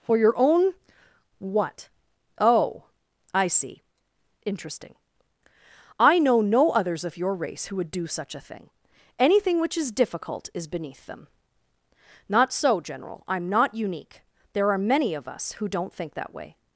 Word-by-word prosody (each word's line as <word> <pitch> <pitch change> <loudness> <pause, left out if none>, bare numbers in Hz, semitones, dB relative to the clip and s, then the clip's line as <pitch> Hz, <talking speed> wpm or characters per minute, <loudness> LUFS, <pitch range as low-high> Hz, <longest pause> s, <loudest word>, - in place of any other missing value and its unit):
"For 225 - +2
your 220 0 +5
own 340 +9 +4 0.6
what? 200 +2 -3 0.5
Oh. - - +3 0.5
I 190 -1 +3
see. 175 - 0 0.6
Interesting. 200 -2 -8 1.0
I 355 - +8
know 260 -7 +5
no 235 +9 +4
others 180 -7 -1
of 175 - -7
your 185 +3 -2
race 175 - -7
who 200 - -9
would 175 -4 -4
do 175 -1 -5
such - - -7
a - - -11
thing. - - -19 0.5
Anything 360 +5 +4
which 335 +2 -2
is 310 -6 -2
difficult 215 -7 -3
is 170 -3 -7
beneath 155 -4 -10
them." - - -15 1.0
"Not 250 +5 +4
so, 255 - +2
general. 135 -4 -13
I'm 180 -1 -3
not 225 +6 +2
unique. 200 -8 -7 0.3
There 200 0 +1
are 200 - +1
many 235 - +1
of 145 -4 -9
us 130 - -7
who 210 - -6
don't 190 -2 -5
think 165 -5 -9
that - - -9
way." - - -14
205 Hz, 160 wpm, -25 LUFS, 175-255 Hz, 1.0 s, I